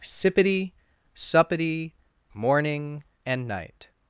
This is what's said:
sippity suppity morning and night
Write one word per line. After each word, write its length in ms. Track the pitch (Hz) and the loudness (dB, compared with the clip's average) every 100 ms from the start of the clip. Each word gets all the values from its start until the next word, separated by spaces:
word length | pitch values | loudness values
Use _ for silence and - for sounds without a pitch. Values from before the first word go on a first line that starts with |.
sippity 720 | - - 190 185 190 190 190 _ _ _ _ | -2 2 2 4 2 2 -4 _ _ _ _
suppity 760 | - - 160 165 165 165 160 160 _ _ _ _ | -4 2 4 4 0 -2 -4 -8 _ _ _ _
morning 680 | 101 117 143 151 147 147 147 - _ - | -4 2 2 0 -4 -8 -12 -16 _ -6
and 240 | 127 120 | -6 -4
night 400 | 98 80 _ - _ | -8 -10 _ -20 _